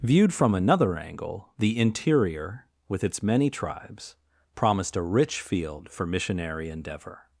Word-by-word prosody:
Viewed 175 - +6
from 120 -11 +3
another 90 -1 +4
angle 75 -1 -10
the 110 +2 +1
interior, 110 - +1 0.2
with - - -4
its - - -2
many 125 +7 +3
tribes, - - -9 0.4
promised 100 -4 +1
a 95 - 0
rich 110 - +1
field 80 -6 -5
for 95 - -5
missionary 85 -3 -4
endeavor. 80 0 -12
95 Hz, 140 wpm, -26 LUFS, 85-115 Hz, 0.4 s, Viewed